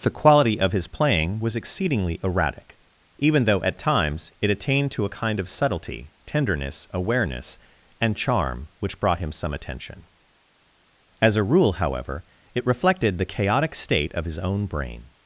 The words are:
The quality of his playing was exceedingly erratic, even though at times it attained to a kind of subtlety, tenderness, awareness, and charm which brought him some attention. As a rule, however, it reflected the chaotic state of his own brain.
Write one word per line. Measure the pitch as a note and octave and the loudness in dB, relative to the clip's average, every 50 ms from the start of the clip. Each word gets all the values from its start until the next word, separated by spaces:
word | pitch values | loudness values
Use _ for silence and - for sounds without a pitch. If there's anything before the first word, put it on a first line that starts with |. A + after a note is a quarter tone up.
The | - A2+ | 0 -2
quality | - - - D3+ D3 D3 C#3 A#2 G#2+ - | -2 4 6 8 8 8 6 4 2 2
of | G2 F#2 | 0 2
his | F#2+ F#2+ E2+ | 2 0 -2
playing | - - - D3+ D3 G#2+ D#2+ D#2 E2+ G2+ A2 | -2 -2 0 2 2 4 2 2 0 -2 -2
was | A2 A#2 G#2+ | -4 -2 -4
exceedingly | A#2 - - - - F#3+ F3+ C#3+ G#2+ F#2 E2+ E2 - - | -2 -2 -2 -2 0 0 0 0 0 0 0 -2 -2 -2
erratic, | F#2+ F2 F2+ D#2+ C#2 - - - - - _ _ _ _ _ _ _ _ - | 0 2 2 0 0 -2 -6 -18 -20 -20 _ _ _ _ _ _ _ _ 0
even | C#3 D3+ D3+ D3 A#2+ | 2 4 4 4 4
though | G#2+ G#2 F#2 | 4 2 2
at | - F#2 - | 2 -2 -2
times | - - D3+ D3 A2+ D#2+ D2+ D2 D#2+ - - _ _ | -2 -2 0 0 2 0 0 -2 -4 -8 -12 _ _
it | - G2+ | 0 0
attained | G2+ - - - C3+ C#3 C#3 C#3 - | 0 0 0 -2 0 0 0 -2 -2
to | - G#2 | -2 -4
a | F#2+ - | -4 -4
kind | - - A2 G#2+ G2+ | -4 -4 -2 -2 -2
of | F2+ | -4
subtlety, | - - - C#3+ C3+ G#2 E2 - - B1 A1+ A#1+ D2 _ _ _ | -4 -2 -2 0 0 0 -2 -4 -8 -10 -12 -14 -16 _ _ _
tenderness, | - - D3+ C#3+ G#2+ E2+ C#2+ C#2+ C#2 - - - - | -4 -2 -2 0 0 0 -2 -2 -4 -6 -8 -8 -6
awareness, | - F#2 F2+ G2+ A#2+ B2+ A2 D2+ B1+ A#1+ - - - - - _ _ _ _ _ _ _ | -4 -4 -2 0 0 0 0 -2 -4 -6 -8 -8 -10 -10 -14 _ _ _ _ _ _ _
and | A#2 A2 G#2 | -2 -2 0
charm | - - - B2 G#2 D#2+ C2 B1 A#1 C#2+ - _ _ | -2 -2 0 0 0 0 -2 -4 -6 -10 -14 _ _
which | G#2 G2 - - | -6 -6 -4 0
brought | - G2 F2 - | 0 0 0 0
him | E2+ D2+ | -2 -6
some | D2 - - D#2+ C#2+ | -4 -4 -4 -4 -6
attention. | C#2 - - C2 B1 - - - - - _ _ _ _ _ _ _ _ _ _ _ _ _ _ _ _ _ _ _ _ _ _ _ | -6 -8 -10 -10 -10 -12 -14 -16 -18 -20 _ _ _ _ _ _ _ _ _ _ _ _ _ _ _ _ _ _ _ _ _ _ _
As | A2+ A2+ G2+ | 2 4 4
a | G#2+ G2+ | 4 2
rule, | G2 C#3+ F#3+ E3 G#2+ F2 | 4 4 4 4 4 2
however, | - E2+ D2 C2 B1+ C2 - C2+ E2+ - _ _ _ _ _ - | 2 0 0 0 -2 -4 -6 -8 -8 -10 _ _ _ _ _ -6
it | B2 - | -2 0
reflected | B2 A#2+ - - F3+ F#3+ F#3 - G#2+ F2+ E2+ | 0 0 4 2 2 2 4 0 0 2 0
the | F#2+ - | -4 -4
chaotic | - - G2+ G2 A2 C3+ D3+ D3+ - | -2 0 0 2 2 2 0 0 -2
state | - - - B2 D#2+ D2 D2 - | -4 -2 0 0 0 0 -2 -4
of | - E2 | -6 -6
his | F2 D#2 E2 | -6 -6 -4
own | F#2 F#2 G2 G2+ G#2 | -4 -2 -2 -2 -2
brain. | F#2+ - D2+ C2+ A#1+ A1+ A1+ A1+ B1 _ _ _ | -4 -4 -4 -4 -6 -8 -14 -16 -20 _ _ _